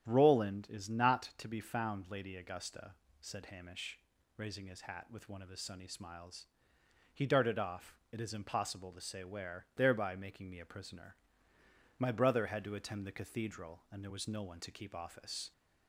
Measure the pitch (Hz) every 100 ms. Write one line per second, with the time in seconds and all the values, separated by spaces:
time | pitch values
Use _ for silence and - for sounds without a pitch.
0 | - 120 151 131 101 98 101 107 95 113
1 | 123 127 - - 113 110 - 120 113 101
2 | 90 98 95 92 90 90 - - - -
3 | _ _ - 101 85 95 87 87 - -
4 | _ _ _ - 107 95 95 90 - 87
5 | - 110 - 98 92 92 - 95 92 -
6 | 87 85 90 - - _ _ _ _ _
7 | _ - 139 139 117 110 95 90 - -
8 | _ 110 113 107 98 113 101 95 92 87
9 | - 98 90 104 92 90 - - 131 110
10 | 98 95 98 - 95 87 85 101 92 90
11 | - - _ _ _ _ - _ _ _
12 | 127 107 127 120 101 104 101 101 - 104
13 | 98 - 101 117 110 - 85 87 _ 101
14 | 98 98 - 107 95 85 - - 101 87
15 | 85 - - - - _ _ _